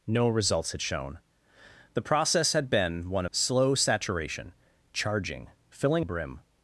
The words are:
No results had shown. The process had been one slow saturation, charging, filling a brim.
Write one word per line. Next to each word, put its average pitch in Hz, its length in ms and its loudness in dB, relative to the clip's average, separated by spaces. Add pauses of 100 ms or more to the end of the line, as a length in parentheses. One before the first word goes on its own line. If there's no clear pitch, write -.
No 120 200 2
results 104 440 0
had - 100 -8
shown. 73 380 -4 (720)
The - 80 0
process 156 520 2
had 143 160 0
been 87 400 2
one 92 220 0
slow 131 440 2
saturation, 92 760 -2 (380)
charging, 87 580 -2 (200)
filling 156 360 0
a 160 40 0
brim. 80 360 -6 (240)